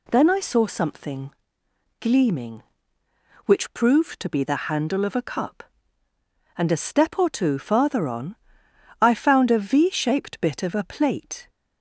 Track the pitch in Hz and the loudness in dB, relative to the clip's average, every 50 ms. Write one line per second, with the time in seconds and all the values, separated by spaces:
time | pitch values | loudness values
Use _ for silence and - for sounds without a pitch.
0 | _ - - 240 302 339 381 392 381 - - 233 226 190 - - 180 156 - - | _ 0 2 4 4 4 2 0 -4 -2 0 0 0 0 -2 -4 -4 -4 -4 -10
1 | - 151 139 135 135 139 _ _ _ _ _ _ _ _ _ _ _ _ _ _ | -10 -10 -8 -8 -10 -12 _ _ _ _ _ _ _ _ _ _ _ _ _ _
2 | - 226 240 269 262 233 180 135 120 117 113 107 _ _ _ _ _ _ _ _ | -2 2 2 4 4 2 0 -2 -6 -10 -14 -16 _ _ _ _ _ _ _ _
3 | _ _ _ _ _ _ _ - _ - 202 - - - _ - 233 240 269 302 | _ _ _ _ _ _ _ -12 _ 2 2 2 2 -10 _ 0 2 4 4 4
4 | 330 - - _ - 170 - 143 135 - 143 131 - - 156 151 151 156 190 190 | 2 0 -8 _ -8 -4 -2 -2 -2 -2 -4 -4 -4 -4 -2 -2 -2 -2 -2 -2
5 | 202 202 - 247 - - - - - - _ _ - _ _ _ _ _ _ _ | -2 -2 -4 -6 -6 -4 -6 -6 -6 -8 _ _ -20 _ _ _ _ _ _ _
6 | _ _ _ _ _ _ _ _ _ _ _ - 175 156 165 151 - - - 285 | _ _ _ _ _ _ _ _ _ _ _ -4 -2 -2 -2 -2 -4 0 2 2
7 | 311 - - - 370 320 - - 190 151 139 139 - - 202 233 277 294 - 240 | 2 2 2 0 0 0 0 -2 -2 0 -2 -2 -2 0 2 2 2 2 0 -2
8 | 165 131 117 117 123 165 226 _ _ _ _ _ _ _ _ _ _ _ - _ | -2 -2 -4 -6 -8 -10 -12 _ _ _ _ _ _ _ _ _ _ _ -2 _
9 | 220 233 233 - - 294 277 262 262 240 233 220 202 196 - 285 330 370 - - | 4 4 4 2 2 4 4 4 4 4 2 0 2 2 2 2 2 2 0 -2
10 | - 247 254 285 - - - - - 160 139 - - 175 - 214 196 _ - - | -2 0 -2 -2 -4 -8 -8 -4 -4 -4 -2 -4 -6 -4 -4 -4 -6 _ -2 -2
11 | 302 277 185 117 _ _ - - - _ _ _ _ _ _ _ | 0 0 0 -4 _ _ -18 -18 -18 _ _ _ _ _ _ _